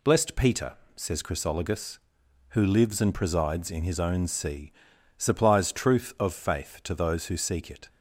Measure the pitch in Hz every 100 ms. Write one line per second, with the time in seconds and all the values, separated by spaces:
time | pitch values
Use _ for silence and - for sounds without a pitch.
0 | 139 156 - - 127 107 62 - _ -
1 | - 80 - 78 82 78 85 107 - -
2 | _ _ _ _ _ 110 98 104 117 104
3 | 104 - 92 82 76 85 85 80 87 87
4 | 85 90 87 - 82 73 73 _ _ _
5 | _ _ - 107 110 104 90 - 131 123
6 | - - 101 - - 76 - - - 85
7 | 85 82 - 87 - 87 - 76 - _